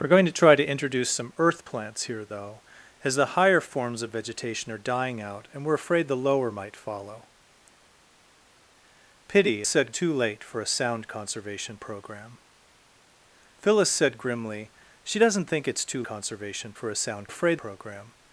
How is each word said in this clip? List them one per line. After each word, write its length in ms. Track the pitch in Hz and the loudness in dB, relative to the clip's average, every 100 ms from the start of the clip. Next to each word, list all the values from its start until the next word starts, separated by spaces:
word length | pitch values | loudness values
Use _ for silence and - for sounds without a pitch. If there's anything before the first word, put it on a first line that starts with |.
We're 160 | 139 185 | 6 6
going 80 | |
to 60 | 180 | 6
try 240 | - 165 | 8 8
to 160 | 143 151 | 8 6
introduce 400 | 139 139 127 123 | -2 -2 -2 -2
some 200 | - 120 - | -4 -6 0
Earth 300 | 165 165 | 0 0
plants 380 | - 123 107 107 | -10 -8 -8 -8
here, 200 | - 113 | -8 -8
though, 380 | 104 104 101 110 _ - - _ | -8 -10 -12 -16 _ -20 -20 _
as 140 | 139 131 | -2 2
the 180 | 135 | 2
higher 240 | - 190 175 | 4 6 4
forms 420 | - 143 120 113 | 2 -6 -4 -6
of 120 | 117 | -6
vegetation 580 | 113 110 110 120 110 - | -6 -8 -8 -6 -6 -8
are 60 | 110 | -6
dying 440 | 104 123 127 117 | -4 -2 -2 -6
out 280 | 104 101 - | -10 -12 -14
and 140 | 139 | -8
we're 80 | 147 | -2
afraid 340 | 156 - 170 156 | -2 2 0 2
the 80 | |
lower 380 | 131 135 139 123 | 0 2 2 0
might 240 | 104 101 - | -4 -10 -10
follow. 500 | - 104 101 110 - _ _ _ _ _ _ _ _ _ _ _ _ _ _ _ _ _ _ _ - | -8 -8 -10 -16 -20 _ _ _ _ _ _ _ _ _ _ _ _ _ _ _ _ _ _ _ 4
Pity 360 | 202 185 104 | 4 4 0
said 280 | 104 156 120 | 2 2 0
too 240 | - 175 | 0 0
late 300 | 143 117 107 | 2 0 -2
for 180 | - 117 | -8 -6
a 60 | 107 | -4
sound 400 | - 123 117 107 | -2 -2 -2 -6
conservation 680 | 110 104 113 104 101 - 104 | -10 -8 -8 -8 -10 -10 -12
program." 600 | - 104 - 104 113 120 _ _ _ _ _ _ _ _ _ _ _ _ | -12 -12 -14 -18 -18 -20 _ _ _ _ _ _ _ _ _ _ _ _
Phyllis 320 | 202 214 180 | 4 4 4
said 280 | - 143 117 | 4 2 2
grimly, 520 | 127 120 113 107 107 _ - _ | -4 -4 -6 -10 -12 _ -20 _
"She 160 | - 208 | -6 2
doesn't 280 | 226 196 170 | 4 4 -2
think 220 | 156 139 | -2 -2
it's 160 | - | -4
too 200 | - 135 | -4 -6
conservation 680 | 117 107 - 104 104 95 113 | -6 -8 -8 -8 -8 -8 -12
for 160 | - 113 | -10 -6
a 100 | 104 | -4
sound 260 | - 104 101 | -6 -8 -12
afraid 340 | - 170 165 | 0 0 0
program. 560 | 110 98 110 101 110 _ _ | -4 -14 -14 -16 -18 _ _